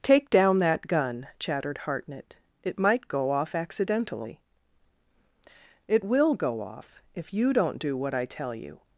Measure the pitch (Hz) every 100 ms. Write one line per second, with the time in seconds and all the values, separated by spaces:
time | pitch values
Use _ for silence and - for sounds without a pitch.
0 | - 277 277 190 190 190 170 160 - 165
1 | 131 120 131 - - 143 143 135 - 135
2 | - 135 - - _ _ 190 - 196 247
3 | - 139 135 139 156 165 165 - 190 214
4 | 226 110 110 - _ _ _ _ _ _
5 | _ _ _ _ - - - _ - 220
6 | 202 254 311 240 139 117 101 117 - -
7 | _ - 160 202 254 269 160 - 151 131
8 | 135 131 127 - 131 113 73 110 _